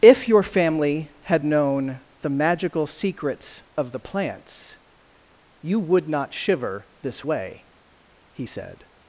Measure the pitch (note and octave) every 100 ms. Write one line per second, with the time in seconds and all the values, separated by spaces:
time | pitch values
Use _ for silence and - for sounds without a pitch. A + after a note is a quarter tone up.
0 | A3 B3+ - G#3+ F#3+ F#3+ E3 D#3 D3 D3+
1 | D3+ - - E3 D3+ D3+ C#3+ C#3 C3+ B2+
2 | - _ D3+ C#3 D#3 E3+ F3+ D#3+ D3 -
3 | G3 - C#3+ B2 - - - - B2+ B2
4 | - G3 D#3 F#2+ - - - - _ _
5 | _ _ _ _ _ _ D#3 A3 D#3+ F#3
6 | D#3 D3+ C3+ - - E3+ A#2 G2 - _
7 | C3+ - C#3 C#3 F#2 - _ _ _ _
8 | _ _ _ - A#2+ - F2+ F2+ - _